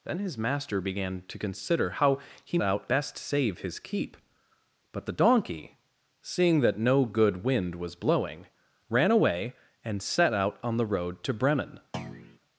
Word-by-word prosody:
Then 170 - -5
his 190 - -5
master 115 -3 -1
began 95 -1 -4
to - - -10
consider 100 - -1
how 140 -1 +3 0.2
he 175 - -2
out 100 +1 -1
best 135 0 0
save 130 -11 -1
his - - -6
keep; - - -5 0.8
but - - -8
the - - -3
donkey, 215 - +2 0.5
seeing 170 -4 +3
that 105 -4 +3
no 130 +4 +4
good 105 -4 +2
wind 95 -10 0
was 85 0 -8
blowing, - - -1 0.4
ran - - +4
away 115 +9 +3 0.3
and 105 -4 -5
set 170 - +3
out 100 +2 -1
on 115 -1 -2
the 120 - +2
road 90 -4 -3
to 135 - -1
Bremen. 130 +5 0
110 Hz, 155 wpm, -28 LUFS, 95-140 Hz, 0.8 s, no